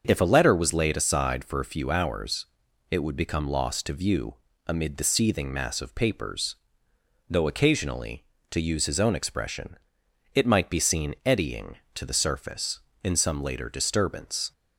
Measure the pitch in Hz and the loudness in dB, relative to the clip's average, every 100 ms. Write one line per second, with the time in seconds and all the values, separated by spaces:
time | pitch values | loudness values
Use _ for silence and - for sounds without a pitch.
0 | - 98 90 139 170 90 82 82 80 76 | 2 4 6 8 8 4 2 2 2 2
1 | - 73 65 64 - 69 65 80 65 85 | 0 2 2 -2 -4 -6 -4 -4 0 0
2 | 85 50 52 - - _ _ _ _ 90 | 0 -4 -6 -8 -10 _ _ _ _ -2
3 | 78 69 85 80 71 69 64 - - 69 | -2 -2 -2 -2 0 0 -2 -4 -6 -2
4 | 95 87 55 - _ _ - 82 78 71 | 0 0 -2 -12 _ _ -4 -2 -2 -2
5 | - - 113 80 67 67 62 - 67 - | 0 2 2 0 -4 -4 -4 -6 -8 0
6 | 113 - 50 50 - - _ _ _ _ | 0 0 -8 -6 -6 -8 _ _ _ _
7 | _ _ _ 90 78 - 147 147 73 62 | _ _ _ 0 0 2 2 2 -2 -6
8 | 57 62 _ _ _ 87 82 80 - 73 | -8 -12 _ _ _ -2 0 0 0 2
9 | 110 95 - - 55 - - - _ _ | 2 0 -4 -6 -6 -8 -10 -14 _ _
10 | _ _ _ - 123 101 - 82 - 85 | _ _ _ 0 4 4 4 0 0 0
11 | 73 - - 101 73 57 50 - _ - | -4 -2 2 2 0 -6 -12 -16 _ -12
12 | - - - 67 - - - - _ _ | -4 0 0 -2 -8 -8 -8 -8 _ _
13 | 98 85 90 73 69 62 60 69 - 107 | -2 0 0 0 -4 -6 -8 -4 0 2
14 | 92 80 - - - _ _ | 0 -4 -8 -6 -6 _ _